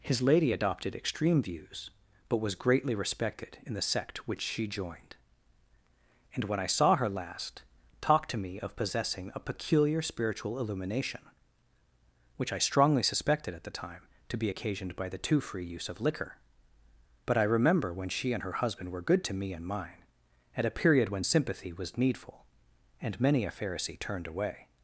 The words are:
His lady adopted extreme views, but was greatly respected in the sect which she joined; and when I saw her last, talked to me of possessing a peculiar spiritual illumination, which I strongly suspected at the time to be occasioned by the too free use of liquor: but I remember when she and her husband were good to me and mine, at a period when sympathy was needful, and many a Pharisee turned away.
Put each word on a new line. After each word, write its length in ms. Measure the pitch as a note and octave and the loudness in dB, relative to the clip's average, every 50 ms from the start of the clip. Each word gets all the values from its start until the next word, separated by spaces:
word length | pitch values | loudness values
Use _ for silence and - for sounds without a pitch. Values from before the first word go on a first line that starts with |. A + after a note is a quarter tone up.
His 200 | - - C#3 A#2 | 0 0 0 2
lady 300 | B2 C3 D3+ E3+ E3 B2+ | 4 6 6 6 6 2
adopted 460 | G2+ F2+ G#2+ G2 F2+ - - G2 - | 2 2 2 0 0 0 -4 -6 -6
extreme 460 | F#2+ - - - - D3+ E3 F3 D3 | -4 -6 -6 -4 0 2 4 4 4
views, 480 | A2 F#2+ F2 D#2 D#2 - - - - - _ _ _ _ _ _ _ _ | 2 0 -6 -10 -10 -14 -14 -14 -16 -16 _ _ _ _ _ _ _ _
but 80 | A#2+ | 0
was 180 | A2 A2 G#2 F#2+ | 0 2 -2 -4
greatly 400 | - - B2+ B2+ C#3 - C#3 A2+ | 0 4 4 4 4 4 0 -2
respected 640 | G2+ F#2+ - - - A#2 G#2 - - - - - - - | -2 -2 -4 -2 -2 -4 -4 -4 -8 -14 -14 -14 -16 -8
in 80 | D3 A#2 | -6 -4
the 80 | F#2+ | -4
sect 460 | - - - A2+ - - - - - | -2 -2 -2 -2 -4 -6 -12 -10 -6
which 140 | - G#2 - | -6 -6 -4
she 240 | - - - - A2 | -4 -6 -4 -4 -4
joined; 520 | G#2 G#2 G#2 F#2 F2 - - - _ - _ _ _ _ _ _ _ _ _ _ _ _ _ _ _ _ _ _ _ _ _ _ _ - | -4 -4 -6 -6 -6 -8 -14 -18 _ -20 _ _ _ _ _ _ _ _ _ _ _ _ _ _ _ _ _ _ _ _ _ _ _ -4
and 120 | B2+ G#2+ | -4 -2
when 120 | G2 G#2 | -2 -2
I 140 | G2 F#2+ F2+ | -2 0 -2
saw 240 | - - D3 E3 F#3+ | 2 4 6 6 6
her 140 | C#3 B2+ G#2 | 4 2 0
last, 540 | G2 G2 F2 E2+ - - - - - - - _ _ - - - _ - | -2 -4 -6 -8 -10 -10 -12 -12 -12 -16 -20 _ _ -20 -20 -20 _ -6
talked 300 | - - D3+ D#3 - - | 4 4 4 4 4 -2
to 80 | - | -4
me 240 | A2 F#2+ F2+ F#2 G2 | -4 -4 -4 -6 -6
of 160 | - G2 - | -8 -8 -4
possessing 520 | - A2+ F#2+ - G2 G2 - - - F#2 F#2+ - | -4 -4 -2 -2 -2 -2 -2 -6 -6 -8 -8 -10
a 60 | - | -8
peculiar 600 | - - - - - - E3 D3+ D3+ D3 D#3 D#3+ | -6 -6 -8 -6 0 2 4 4 4 4 2 -2
spiritual 560 | D#3+ - - - A#2 A2 G2 - - G#2 A2+ | -4 -4 -2 0 0 0 0 -2 -4 -6 -4
illumination, 640 | C3+ B2 G#2 G#2 F#2+ F#2 F#2 G#2+ C3 C3+ - - - - - _ _ _ _ _ _ _ _ _ _ _ _ _ _ _ _ _ _ _ _ _ | -4 -4 -4 -2 -2 -2 -2 -2 -2 -2 -4 -8 -10 -14 -18 _ _ _ _ _ _ _ _ _ _ _ _ _ _ _ _ _ _ _ _ _
which 160 | - B2+ - G2+ | -4 -4 -2 0
I 60 | F#2 | -2
strongly 440 | - - - C#3 C#3 D3+ D3+ B2 G#2+ | -2 2 6 6 6 6 6 4 2
suspected 500 | - - - - - D3 D3+ - - F2 | 2 0 0 2 0 0 0 0 -8 -8
at 120 | E2 - | -8 -12
the 60 | - | -10
time 320 | - - - F2+ F2 F2+ - _ _ _ _ _ | -10 -10 -10 -10 -12 -16 -18 _ _ _ _ _
to 80 | - | -4
be 120 | A2 A2 | -2 -2
occasioned 500 | G#2 F#2+ - - A2 G2 - G2 F2+ F2 | -2 -2 -2 -4 -4 -4 -2 -4 -6 -6
by 120 | - F#2+ F#2 | -4 -6 -6
the 100 | F#2 F#2 | -6 -6
too 220 | - - D#3 D3 | 0 2 2 2
free 240 | - - - F#2+ F2+ | 2 -2 -8 -6 -6
use 240 | E2+ E2+ E2 - - | -6 -6 -8 -8 -8
of 140 | F2+ - | -6 0
liquor: 340 | A2 D3+ D3 - - - - _ _ _ _ _ _ _ _ _ _ - - - - _ _ _ _ | -2 -2 0 0 -8 -8 -8 _ _ _ _ _ _ _ _ _ _ -20 -20 -20 -20 _ _ _ _
but 140 | - A#2 A2+ | 2 4 4
I 60 | G#2+ | 6
remember 460 | G#2 A2+ A#2 A#2+ D3+ F#3 E3+ A#2+ F2+ | 4 4 6 6 6 6 4 2 0
when 200 | E2+ F#2 F#2 F#2 | -4 -4 -4 -4
she 220 | - - - B2+ | -4 -2 -2 -2
and 100 | A#2+ G2+ | -2 -2
her 180 | - F#2+ F2+ - | -2 -4 -2 0
husband 320 | - A#2 G#2 - F#2+ F2 | -2 -2 -2 -4 -8 -6
were 160 | F2 F2+ F2 - | -6 -4 2 2
good 160 | F3 F#3+ - | 2 2 2
to 80 | - | -2
me 220 | G2+ F#2+ G2 F#2+ F2+ | -4 -4 -4 -4 -6
and 120 | D#2+ E2+ | -6 -6
mine, 380 | F2+ G2+ G2+ F2 D#2+ - - - _ _ _ _ _ _ _ _ _ _ | -4 -4 -4 -6 -8 -14 -20 -20 _ _ _ _ _ _ _ _ _ _
at 120 | - A#2 | -2 -2
a 100 | A2+ - | -2 -2
period 320 | - - E3+ D3+ C3+ A2+ F#2+ | 2 4 6 6 6 4 4
when 160 | G2+ F#2+ | 0 -2
sympathy 480 | F#2 - - D#3+ - - G2 - - F#2 | -2 4 4 4 4 2 -4 -6 -8 -10
was 260 | E2+ F#2 F#2 - - | -6 -6 -8 -6 0
needful, 500 | A#2+ B2+ C3 A#2 - - - - - - _ _ _ _ _ _ _ _ _ _ _ | 2 2 2 2 -2 -8 -18 -18 -20 -20 _ _ _ _ _ _ _ _ _ _ _
and 200 | - A#2 F#2 G2 | -6 -6 0 2
many 240 | A#2+ C#3 D3+ C3 G#2 | 4 4 4 4 2
a 60 | E2+ | -2
Pharisee 460 | - - G#2+ G2 F2 E2+ - - D#2 | -4 -4 -4 -4 -4 -4 -6 -8 -8
turned 300 | - - - G#2 F2+ E2+ | -8 -6 -4 -4 -4 -6
away. 400 | E2 D#2+ F#2 G#2 G2 - - - _ _ _ | -6 -2 -2 -2 -2 -4 -8 -18 _ _ _